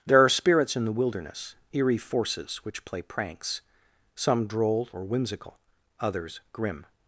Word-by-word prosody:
There 135 0 +11
are 130 - +8
spirits 160 -1 +5
in 120 -3 0
the 110 - -1
wilderness, 110 -9 -3 0.2
eerie 130 -4 +3
forces - - -3
which - - -9
play - - -8
pranks; - - -4 0.5
some 115 -2 +2
droll 110 +2 0
or 90 - -9
whimsical, 115 0 -4 0.4
others 80 -1 -4
grim. 105 -10 -5
115 Hz, 145 wpm, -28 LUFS, 105-130 Hz, 0.5 s, There